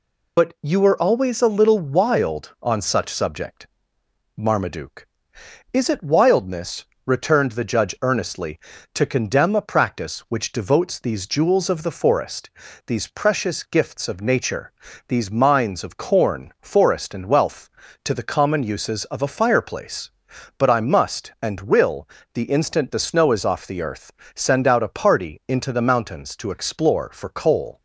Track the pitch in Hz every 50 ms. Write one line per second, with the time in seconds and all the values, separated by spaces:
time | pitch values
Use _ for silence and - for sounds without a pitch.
0 | _ _ _ _ _ _ _ 170 170 170 - _ - 143 175 196 196 196 196 -
1 | 170 185 226 233 269 254 233 - 247 226 208 202 220 220 220 202 165 139 135 170
2 | 208 247 240 143 98 82 78 76 - - _ _ - 120 113 107 98 - - 104
3 | - - - - 101 90 78 - 80 - _ _ - _ _ _ _ _ _ _
4 | _ _ _ _ _ _ _ - 110 110 110 101 95 90 78 82 69 - _ -
5 | - _ _ _ _ _ _ - - - - - _ _ - 254 254 - 302 -
6 | - 139 151 180 226 262 214 131 98 92 92 85 87 - - - - _ _ _
7 | _ - 127 123 - - 160 143 139 127 107 120 117 101 - 117 107 92 - _
8 | - 127 131 113 - - - - 87 78 76 _ - - - - - _ _ -
9 | 147 - - 127 113 98 127 135 156 190 208 214 214 - - 160 127 101 _ -
10 | 85 80 - - - _ 117 110 - - - 123 101 92 139 165 180 175 - -
11 | - 123 113 104 95 - - 139 156 170 185 190 180 - 180 160 156 170 - -
12 | - 143 107 82 62 - - - - - _ - - - - - _ - 120 104
13 | - - _ - - 208 208 - - 185 160 - - _ - 165 139 - - -
14 | - - 101 90 101 117 131 123 - - 98 82 - - _ _ - - - -
15 | _ _ 120 120 110 98 107 113 127 143 143 135 120 104 92 90 - 90 - -
16 | - - 202 190 147 107 80 65 65 - _ _ _ - - 202 190 127 87 -
17 | - - - 95 92 98 131 143 107 80 - - - _ _ _ - - - _
18 | _ - 127 120 110 - - 151 143 143 156 151 127 104 104 98 - - 110 101
19 | - - - 107 139 139 - - 220 247 220 131 - - - - - - - -
20 | - - _ _ _ _ - - - - _ _ 135 127 120 113 110 127 185 185
21 | 110 87 - - - - - _ - 110 98 98 98 107 175 240 156 95 76 69
22 | - _ - - _ _ _ 123 117 - 139 147 156 - - 165 135 - - 110
23 | - - - 165 160 143 117 98 - 104 90 - - - 95 87 82 71 - -
24 | - - _ _ - - _ - - - 135 131 127 131 123 120 113 101 _ -
25 | - 208 175 117 92 78 80 - _ - 131 131 - 135 117 120 117 127 127 120
26 | 107 - 92 73 69 - - - - 101 90 - - - - - 160 156 113 82
27 | 65 - - - - - _ - - 160 139 92 69 57 - _